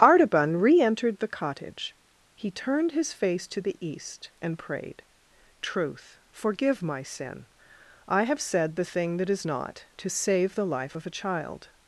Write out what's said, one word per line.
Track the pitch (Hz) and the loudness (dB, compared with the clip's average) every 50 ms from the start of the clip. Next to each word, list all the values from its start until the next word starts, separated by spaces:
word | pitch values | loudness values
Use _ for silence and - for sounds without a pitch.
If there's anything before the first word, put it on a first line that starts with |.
Artaban | 226 269 339 359 320 208 - 156 147 151 165 | 10 10 10 8 6 6 4 2 4 4 2
re | 175 190 254 330 349 | 4 6 6 6 6
entered | 262 220 220 - 247 233 208 - | 6 4 2 2 0 -2 -2 -2
the | 220 | -6
cottage. | 208 - - 170 147 139 - - 175 - - - - - _ _ _ _ _ _ _ _ | -6 -6 -6 -6 -6 -6 -6 -12 -14 -10 -10 -10 -12 -12 _ _ _ _ _ _ _ _
He | - - 202 | -8 -8 -8
turned | 185 - - 262 269 302 330 339 277 | -8 -6 -4 -2 0 2 0 0 0
his | 311 311 - - | 0 -2 -2 -2
face | - 214 190 175 180 - | 0 0 0 0 0 -4
to | - - 202 | -6 -8 -4
the | 185 202 - - | -4 -4 -4 -4
east | 180 160 - - - - - - - - _ _ | -8 -8 -8 -8 -12 -14 -14 -14 -18 -20 _ _
and | - 170 165 | -6 -6 -6
prayed: | - - - 151 - - - - - _ _ _ _ _ _ _ _ - _ _ _ | -6 -8 -8 -8 -8 -8 -12 -14 -16 _ _ _ _ _ _ _ _ -20 _ _ _
"truth, | - - - 196 165 139 139 - - - - - _ _ | -10 -4 -2 -2 -2 -2 -4 -10 -18 -20 -20 -20 _ _
forgive | _ - - 214 202 - 262 269 269 - | _ -4 -4 -4 -2 2 0 0 0 0
my | 175 156 143 131 139 | -2 -6 -6 -6 -8
sin! | - - - 139 127 - - - _ _ _ - - - - - - - - _ | -12 -10 -10 -10 -10 -10 -12 -16 _ _ _ -20 -20 -20 -20 -20 -20 -20 -20 _
I | - 185 196 220 | 0 2 2 2
have | 233 294 294 | 2 0 -2
said | - - - 180 160 160 160 | -2 0 2 2 2 2 0
the | 180 | -4
thing | 180 - - 175 175 170 170 | -4 -2 -2 -2 0 0 0
that | 175 185 185 | -2 0 0
is | 202 190 | 0 -2
not, | - 160 143 123 - - - - - _ _ | -2 -4 -4 -4 -4 -8 -10 -16 -20 _ _
to | - - 190 | -8 -8 -6
save | - - - 208 196 180 180 190 - | -4 -2 0 2 4 4 2 2 0
the | 226 208 | -2 -2
life | 180 147 127 131 135 - | 0 -2 -2 -4 -6 -8
of | 165 - | -10 -10
a | 175 - | -8 -10
child. | - - 196 180 165 - - 76 - - - _ _ _ | -6 -4 -2 -2 -2 -4 -6 -10 -12 -14 -20 _ _ _